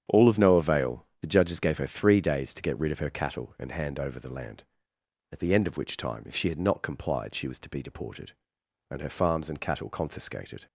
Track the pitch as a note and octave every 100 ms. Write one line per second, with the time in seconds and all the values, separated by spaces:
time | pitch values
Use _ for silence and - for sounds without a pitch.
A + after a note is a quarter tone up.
0 | - G#2 A#2+ G#2 G2 F2 D#2 D2+ B1+ A#1+
1 | _ _ D#2+ F#2+ F2 E2+ D#2+ D#2 C2+ -
2 | G#2 G2+ E2+ C#2 C2+ - D#2+ C2 D2+ D2
3 | D2+ - C#2+ C#2+ B1 - C2+ D#2 D2+ C#2
4 | C#2 B1 B1 C2 A1+ G#1+ _ _ _ _
5 | _ _ _ - F2 G2+ F2+ D2+ - -
6 | B1+ A1 - - F2 D#2 F#2+ - - C#2
7 | - C2 G#1 - C2+ B1+ - C#2 C2 -
8 | - - - _ _ _ _ _ _ C2+
9 | D2 - F2+ E2 D#2 D2+ - D2 - -
10 | D2+ - - G1+ G1+ G1+ -